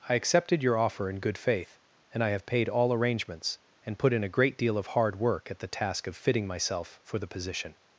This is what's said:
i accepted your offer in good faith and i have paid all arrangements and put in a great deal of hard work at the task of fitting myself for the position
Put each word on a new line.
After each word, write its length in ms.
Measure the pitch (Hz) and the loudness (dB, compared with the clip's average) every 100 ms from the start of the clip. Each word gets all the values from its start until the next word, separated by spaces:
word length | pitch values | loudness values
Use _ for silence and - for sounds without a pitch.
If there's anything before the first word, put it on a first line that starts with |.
| - | 0
i 60 | |
accepted 480 | 123 - 175 - 170 | 0 4 2 4 2
your 140 | 127 113 | 4 4
offer 320 | 113 - 95 | 2 0 -4
in 100 | 98 | -2
good 180 | 110 101 | -2 0
faith 420 | - 104 - - _ _ _ | 0 0 -2 -16 _ _ _
and 100 | 117 | -2
i 60 | 110 | 0
have 160 | 101 | 0
paid 220 | - 123 107 | 0 0 2
all 260 | 117 123 | 2 2
arrangements 640 | 117 120 117 - 82 - - _ _ | 4 2 0 -4 -8 -8 -8 _ _
and 140 | - 107 | -10 2
put 140 | 135 | 2
in 100 | 117 | 2
a 60 | 98 | 0
great 280 | 107 135 131 | 2 2 2
deal 200 | 117 107 | 0 0
of 100 | 95 | 0
hard 320 | 127 110 95 | 2 2 2
work 300 | 117 90 - | 0 0 -6
at 80 | 92 | -10
the 80 | 95 | -10
task 400 | - 104 95 - | -4 -4 -4 -8
of 80 | |
fitting 320 | 90 - 120 98 | -2 0 0 -2
myself 520 | 90 - 90 85 - | -4 -4 -4 -6 -16
for 160 | - 107 | -8 -6
the 100 | 98 | -6
position 480 | 95 90 87 80 - _ | -8 -6 -6 -10 -14 _